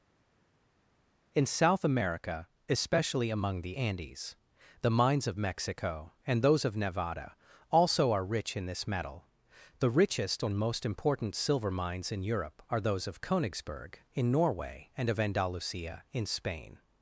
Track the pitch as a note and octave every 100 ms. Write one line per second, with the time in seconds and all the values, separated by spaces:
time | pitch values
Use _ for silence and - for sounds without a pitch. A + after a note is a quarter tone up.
0 | _ _ _ _ _ _ _ _ _ _
1 | _ _ _ D3+ C3+ - E3 F#3+ D#3+ B2+
2 | F#2+ E2+ - D#2+ E2 _ - C3+ - E3
3 | D#3 C#3 A#2 G#2+ G2 F#2+ F2+ A2 A#2 F#2
4 | D2 C#2 - - _ _ - - A#2+ A2+
5 | B2 C#3+ A#2+ G2 G2+ - - F2+ F#2 D#2
6 | D#2 _ - A#2+ B2+ D#3 B2+ G#2+ G2 F#2
7 | E2+ D#2 - - _ - _ D#3+ F3 -
8 | C3+ G2+ F#2+ A2+ - G#2+ F#2 F2 - F#2+
9 | C#2+ C#2+ _ _ _ - - _ B2+ B2+
10 | G3+ - G2+ - A2+ G2+ A2+ A2+ A#2 G2
11 | D3+ C#3 A2 - - C#3 G#2 F#2 F2+ F2+
12 | F2+ G2+ F#2+ A2+ D#2 - - A#2 G#2 G2
13 | G2 E2+ - F#3 A#2 - - C#2+ B2 -
14 | _ - B2 C3+ E3+ F#2 C#2 - - -
15 | A#2+ G#2 G#2+ G2+ F#2 F2+ - F2+ E2 E2+
16 | _ C3 G#2 - G#2 E2 G#1+ - _ _